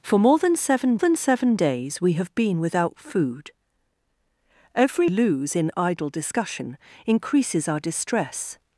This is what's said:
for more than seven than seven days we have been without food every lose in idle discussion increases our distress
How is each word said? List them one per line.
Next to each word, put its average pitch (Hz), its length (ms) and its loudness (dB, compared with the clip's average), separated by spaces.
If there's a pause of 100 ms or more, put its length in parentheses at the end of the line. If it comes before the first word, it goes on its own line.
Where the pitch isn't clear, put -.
for - 180 2
more 262 200 6
than 349 160 2
seven 254 440 0
than 339 160 2
seven 254 440 2
days 139 440 -2
we 175 140 2
have 180 200 -4
been 202 260 0
without 170 380 -2
food 143 520 -4 (1200)
every 285 340 2
lose 180 480 0
in 160 200 0
idle 175 340 -2
discussion 151 680 -6 (280)
increases 226 640 0
our 151 120 -2
distress - 800 -6 (200)